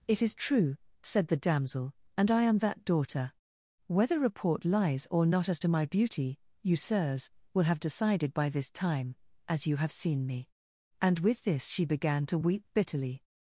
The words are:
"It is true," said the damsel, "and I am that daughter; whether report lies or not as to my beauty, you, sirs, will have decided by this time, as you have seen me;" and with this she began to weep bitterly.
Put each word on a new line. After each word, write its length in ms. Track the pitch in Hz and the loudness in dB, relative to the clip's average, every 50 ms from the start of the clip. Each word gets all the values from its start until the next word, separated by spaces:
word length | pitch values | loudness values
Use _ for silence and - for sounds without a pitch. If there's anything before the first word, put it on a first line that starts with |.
| _ | _
"It 140 | - 220 - 233 | 0 0 2 2
is 100 | 214 - | -2 -2
true," 440 | - - - 294 247 175 139 139 - - - - _ - | -4 -4 0 2 2 2 2 0 -6 -12 -20 -20 _ -6
said 240 | - - 208 175 | 0 0 0 2
the 100 | - 165 | 2 0
damsel, 560 | 139 - 180 156 143 135 131 - 131 127 139 - - - - _ | 0 2 0 2 2 0 -2 -4 -6 -6 -6 -10 -16 -20 -8 _
"and 140 | - 202 208 | 0 2 2
I 100 | 226 233 | 4 2
am 160 | 233 233 220 | 4 4 2
that 260 | 202 220 208 - - _ | 2 2 0 -2 -4 _
daughter; 500 | - 175 156 139 - - 139 127 131 _ _ _ _ _ _ _ _ _ _ _ | 0 0 2 0 0 -2 -4 -4 -6 _ _ _ _ _ _ _ _ _ _ _
whether 320 | - 175 190 226 - 349 | -2 0 0 2 2 2
report 480 | 311 277 226 - - - 175 156 - - | 0 0 -2 -2 -2 -2 0 0 0 0
lies 420 | 170 190 214 202 160 135 135 - - | 0 0 2 0 0 0 -2 -4 -2
or 160 | - 170 170 | 0 2 2
not 200 | 165 170 185 170 | 4 2 2 0
as 120 | 196 175 - | 0 -2 0
to 100 | - 170 | 0 0
my 180 | 170 160 156 | 2 0 0
beauty, 520 | 147 - 196 233 226 - - 135 131 139 _ _ - _ _ | 0 0 0 0 0 -2 -4 -4 -4 -6 _ _ -20 _ _
you, 140 | - 190 170 | 0 0 0
sirs, 540 | 160 - - 220 202 165 143 135 131 - - - - - - | 0 2 0 0 0 0 0 -2 -4 -6 -8 -12 -20 -20 -4
will 120 | _ 190 170 | _ 0 2
have 160 | 160 170 156 | 2 0 0
decided 520 | - 156 - - 220 214 208 170 151 139 | -2 -4 -2 0 0 0 2 0 0 -2
by 160 | - 156 147 147 | 0 -2 -2 0
this 220 | 139 143 135 - | 0 -2 -4 -4
time, 460 | _ - 185 180 156 135 127 127 127 _ - - - - _ - | _ -4 -2 -2 0 -2 -4 -6 -8 _ -20 -20 -20 -20 _ -4
as 180 | - 147 - | -4 -2 0
you 100 | 156 147 | -2 0
have 160 | 139 156 156 | 0 -2 -4
seen 320 | - - - 175 151 135 131 | -4 -4 -2 -2 -2 -2 -2
me;" 240 | 131 127 123 123 _ _ _ _ _ _ _ _ _ _ _ | -4 -4 -8 -8 _ _ _ _ _ _ _ _ _ _ _
and 180 | - 185 180 165 | 2 2 2 2
with 240 | 160 214 247 - | 2 0 0 0
this 240 | - 214 160 131 - | -2 -2 -2 0 -2
she 180 | - - - 175 | -4 -2 -2 0
began 400 | 147 156 147 - 156 147 147 147 | 0 0 -2 0 0 0 0 -2
to 120 | - 180 | -2 -2
weep 260 | 160 156 170 185 208 - _ _ | 0 2 0 0 0 -6 _ _
bitterly. 500 | 220 190 - - 143 135 127 127 139 _ _ _ _ | -2 0 0 -2 -4 -4 -6 -8 -10 _ _ _ _